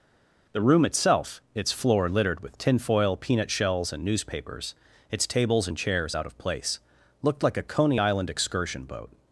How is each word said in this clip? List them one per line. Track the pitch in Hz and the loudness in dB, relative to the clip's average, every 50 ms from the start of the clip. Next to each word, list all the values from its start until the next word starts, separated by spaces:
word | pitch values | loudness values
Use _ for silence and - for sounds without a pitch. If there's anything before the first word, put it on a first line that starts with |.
| _ _ _ _ _ _ _ _ _ _ | _ _ _ _ _ _ _ _ _ _
The | - 107 | -2 2
room | 104 123 156 170 143 | 4 6 6 6 6
itself, | 98 - - - 196 143 85 73 - - - _ _ _ | 4 2 0 4 4 4 4 2 -6 -14 -18 _ _ _
its | 110 95 - | -4 -4 -4
floor | - - - 127 110 101 90 87 | -4 0 2 4 4 4 4 2
littered | 90 107 104 92 80 - | 2 2 2 0 -2 -4
with | - - - | -8 -16 -14
tinfoil, | _ - 139 131 117 - - 113 104 104 98 92 - | _ 0 2 2 2 2 2 2 2 2 2 0 -2
peanut | - - 127 110 104 - | -2 0 0 0 0 -2
shells, | - - 107 95 92 90 90 - | -2 0 0 0 0 0 -2 -4
and | - 76 | -6 -6
newspapers, | 80 98 110 101 - - - 76 67 - 62 62 - - - _ _ _ _ _ _ _ | -2 -2 -2 -2 -4 -6 -8 -8 -8 -10 -12 -10 -10 -12 -12 _ _ _ _ _ _ _
its | - 101 - | -4 -4 -4
tables | - - 123 123 110 113 113 98 | -2 0 0 2 4 2 2 2
and | 92 82 | -2 -4
chairs | - - 104 95 90 80 76 - | -4 -2 -2 -2 -2 -2 -2 -4
out | 78 - | -6 -6
of | - - | -6 -10
place, | - - 92 82 65 - - - - _ _ _ _ _ _ _ _ - | -8 -6 -6 -6 -4 -4 -8 -8 -8 _ _ _ _ _ _ _ _ -2
looked | 147 143 - | -2 0 2
like | - 131 - | 0 0 0
a | - 87 | -2 -6
Coney | - - - 151 151 135 | -4 0 2 2 4 4
Island | 110 104 104 101 98 92 85 | 2 2 2 2 0 -2 -4
excursion | - - - - - 92 87 82 - 67 65 | -4 -6 -6 -4 -2 -4 -4 -4 -6 -10 -12
boat. | 67 65 57 55 - - _ _ _ | -12 -14 -14 -14 -16 -20 _ _ _